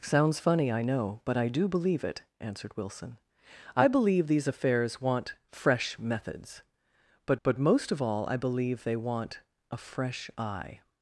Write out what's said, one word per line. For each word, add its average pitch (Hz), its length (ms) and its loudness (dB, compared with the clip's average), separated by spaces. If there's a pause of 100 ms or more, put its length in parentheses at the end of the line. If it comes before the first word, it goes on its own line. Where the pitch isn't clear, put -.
"Sounds 151 380 4
funny, 165 320 2
I 113 100 0
know, 113 440 -2
but 123 120 0
I 120 100 2
do 143 200 0
believe 175 360 0
it," 90 200 -6 (160)
answered 107 360 -10
Wilson. 107 420 -10 (580)
"I 226 120 6
believe 202 400 4
these 147 200 2
affairs 123 520 0
want 127 360 -2 (160)
fresh - 480 0
methods. - 640 -6 (640)
But 135 160 0
but 127 160 2
most 170 340 2
of 143 100 -2
all 107 260 0
I 127 80 -2
believe 123 480 -2
they 117 120 0
want 113 440 -6 (300)
a 123 60 -8
fresh - 600 -8
eye." 101 440 -8 (220)